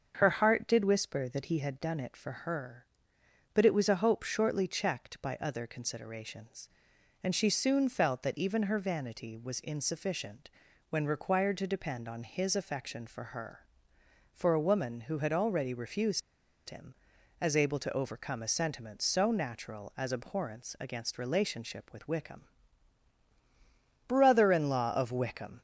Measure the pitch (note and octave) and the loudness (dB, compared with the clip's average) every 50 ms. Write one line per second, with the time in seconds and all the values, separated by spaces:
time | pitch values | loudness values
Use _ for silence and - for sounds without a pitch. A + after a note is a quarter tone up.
0 | _ _ - - G#3 F#3 - - G#3+ A3 A3+ - - - A#3 A#3 G3+ G3 G3+ G3 | _ _ 2 6 6 6 6 6 4 4 4 4 2 4 4 4 6 4 2 2
1 | - _ - C#3+ C3 B2 - C#3+ - - E3 D#3 C3+ C#3+ C3 - - D#3+ E3 D3 | 2 _ -4 -4 -4 -2 -4 -6 -2 -2 -2 -2 -2 -4 -6 -4 -6 -4 -4 -4
2 | B2+ - - - - C#3 B2 - - - E3+ D3+ C3 B2 A#2+ B2 _ _ _ _ | -6 -8 -10 -10 -10 -10 -10 -8 -6 -6 -6 -6 -6 -10 -14 -18 _ _ _ _
3 | _ _ _ _ _ _ _ _ _ _ _ G#3+ G#3 A3 - G#3 G3 - G3 F3 | _ _ _ _ _ _ _ _ _ _ _ 6 6 6 6 6 4 4 2 4
4 | G#3 A#3 A3 - - - - - A3 A3+ - G3 F#3+ F3 - - - F#3 C3+ B2 | 4 2 2 0 -2 -6 0 0 0 2 2 0 -2 -2 -2 -2 -2 -2 -4 -4
5 | _ - - - - C#3 B2+ - - D3+ B2+ A#2 A#2+ - - B2 A#2 - - A#2 | _ -18 -16 -8 -6 -6 -6 -4 -4 -4 -4 -6 -8 -8 -10 -8 -8 -6 -8 -8
6 | A#2 A2 A2+ A2+ A2 - - A2 G#2+ A2 _ - - _ _ _ _ _ _ _ | -10 -10 -10 -10 -10 -12 -12 -14 -16 -16 _ -18 -18 _ _ _ _ _ _ _
7 | _ _ _ _ - F#3 F3+ - - G#3 - - - C4 C4+ C#4 C4+ B3+ - - | _ _ _ _ -2 0 2 4 4 4 4 4 4 4 4 4 2 2 2 2
8 | E3+ C#3+ B2+ - - C#3 - - F3 F#3+ G3 A3+ G#3 F#3+ A3 G#3+ F#3 F#3+ E3 D#3 | 2 2 2 0 -2 -4 -2 0 -2 0 0 0 0 0 0 -2 0 -2 -2 -2
9 | C3+ A#2+ A2 - - A2+ A2 A2+ A#2 B2+ B2 - - D#3+ D3+ D3 C3 - E3+ - | -4 -6 -8 -8 -10 -10 -10 -8 -8 -6 -6 -6 -4 -4 -4 -2 -2 -2 -4 -2
10 | - G3 E3+ - - G#2 G#2 - _ - _ - _ _ _ _ _ _ - D#3 | -4 -4 -4 -4 -6 -10 -12 -16 _ -20 _ -20 _ _ _ _ _ _ -2 0
11 | D3+ C#3+ D3+ C#3+ - - F#3+ F#3 G3 G3+ G3+ - G3 F3+ G3 F#3 - E3+ C3 A#2+ | 0 0 -2 -2 0 2 2 4 4 2 2 0 -2 -2 -2 -4 -2 -6 -6 -6
12 | A#2 A#2 A#2 A#2 A#2 - - - F#3 F#3+ - G3+ - - D3 C3 - - - B2 | -6 -8 -8 -8 -10 -8 -4 -2 0 0 0 -2 -2 -2 -6 -6 -6 -8 -10 -10
13 | A#2 A2 - - A#2 - - B2 A2 - - - _ _ _ _ _ _ _ _ | -10 -10 -10 -12 -12 -8 -8 -8 -8 -8 -12 -18 _ _ _ _ _ _ _ _
14 | _ _ _ _ _ _ _ - - F3 E3 D#3 D3+ F3+ G#3 G3+ C#3 A#2+ A#2 A#2+ | _ _ _ _ _ _ _ 0 2 4 4 4 4 4 2 2 2 -2 -4 -8
15 | A2+ B2 D#3+ D3 D3 D3+ D#3 E3+ G#3 A#3 F#3+ D#3+ C3+ B2+ B2+ A#2+ A#2+ - - G3+ | -6 -4 -4 -2 0 0 0 2 2 2 0 0 -2 -2 -4 -6 -8 -6 -2 0
16 | A3 A3 F#3 - _ _ _ _ _ _ _ _ _ - - - - B2+ - _ | 0 0 0 -2 _ _ _ _ _ _ _ _ _ -14 -14 -14 -14 -16 -20 _
17 | _ _ _ _ _ _ _ _ - E3 C#3+ D3+ D3 C#3 D3 C3+ - - - C3+ | _ _ _ _ _ _ _ _ -2 2 4 4 4 4 0 -2 -2 -2 -2 -2
18 | C3+ - A2+ - - - C3+ A#2 A2+ A2 - - E3 D#3+ - - A2+ A2 G#2 - | -2 -2 -6 -10 -6 -6 -6 -4 -2 -2 0 0 0 -2 -2 -6 -12 -14 -8 -4
19 | - - - F3+ G3 A3+ A#3 G3+ D3+ B2 A2 - - - A2 G#2 G2+ G#2 _ - | -2 0 2 2 2 2 2 0 0 -2 -6 -10 -12 -12 -10 -12 -12 -10 _ -4
20 | C3 B2 B2+ A#2+ - - - G3 E3 A#2 G#2+ A#2+ - - - _ B2+ B2+ B2+ A#2 | -2 -2 -2 -4 -6 -6 -4 -4 -4 -4 -8 -12 -12 -14 -10 _ -8 -6 -6 -6
21 | A#2 - - - B2 B2 D3+ F#3+ G#3 - - A#2 A2+ - - G#2+ - - - A2 | -6 -6 -6 -4 -4 0 2 2 2 0 -2 -8 -8 -8 -10 -12 -12 -12 -16 -14
22 | - - D#3+ D#3+ - - - - - _ _ _ _ _ _ _ _ _ _ _ | -4 -4 -4 -4 -4 -8 -18 -18 -18 _ _ _ _ _ _ _ _ _ _ _
23 | _ _ _ _ _ _ _ _ _ _ _ _ - _ _ _ _ _ _ _ | _ _ _ _ _ _ _ _ _ _ _ _ -20 _ _ _ _ _ _ _
24 | _ - B3 C4+ C4+ C4 B3 A3+ G#3+ G3 F3+ D#3+ D3 C#3+ C3+ B2+ A#2+ A#2 - - | _ 0 4 8 8 8 8 8 8 6 6 4 4 2 2 2 2 2 2 0
25 | C3 A2 B2 B2 B2+ - - - A2 G2+ A2+ A#2+ | 0 0 0 -2 -2 -2 -4 -10 -12 -12 -12 -18